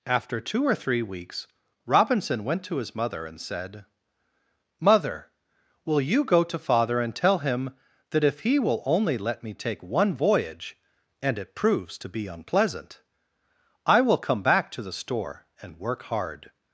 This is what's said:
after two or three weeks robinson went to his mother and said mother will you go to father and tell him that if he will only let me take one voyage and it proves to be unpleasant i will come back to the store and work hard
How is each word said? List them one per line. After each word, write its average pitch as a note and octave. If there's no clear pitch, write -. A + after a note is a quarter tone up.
after B2
two B3
or C4+
three A#2+
weeks F#2
robinson D#3
went E3
to E3
his A#2
mother A2
and D#2+
said F#2+
mother D#3+
will D3+
you G3
go E3+
to E3+
father A#2+
and A#2
tell F#3
him C3
that D#3
if C#3+
he C#4
will C3
only D#3
let G#2+
me G#2+
take A2
one D#3
voyage A#2+
and B2+
it -
proves D3
to F#2+
be G#2+
unpleasant F#2
i G3+
will A3+
come A2+
back E3
to B2
the F#2+
store G2
and E2+
work A#2
hard F2